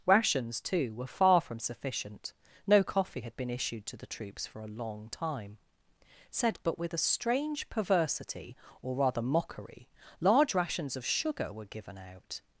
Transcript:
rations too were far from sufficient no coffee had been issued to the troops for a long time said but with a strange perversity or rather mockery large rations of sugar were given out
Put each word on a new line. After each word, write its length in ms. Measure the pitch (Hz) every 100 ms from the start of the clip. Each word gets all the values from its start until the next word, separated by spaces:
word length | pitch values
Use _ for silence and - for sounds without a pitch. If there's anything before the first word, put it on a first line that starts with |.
| -
rations 520 | 208 220 135 117 117
too 360 | - 185 123
were 100 | 110
far 360 | 127 - 190 180
from 180 | - 117
sufficient 720 | - 123 135 - 104 104 - _ _ -
no 180 | - 208
coffee 380 | 190 196 185 -
had 140 | 117
been 160 | - 123
issued 340 | 123 - 113
to 120 | - -
the 100 | -
troops 400 | - 101 - -
for 120 | 110
a 60 | 107
long 420 | 107 113 107 107
time 500 | - 160 135 101 107 _ _ _ _ _ - -
said 280 | - 233 185
but 160 | 170 -
with 140 | 170
a 40 | 165
strange 720 | - - 233 254 302 294 -
perversity 880 | - 190 185 156 - - - - - - -
or 140 | 127
rather 260 | 127 139 -
mockery 640 | 120 156 - - 104 - - _ - -
large 360 | 175 240 302
rations 400 | 185 170 - 143
of 100 | 131
sugar 480 | - - 311 - 87
were 120 | 104
given 320 | 104 110 104 98
out 440 | 92 92 _ - _ _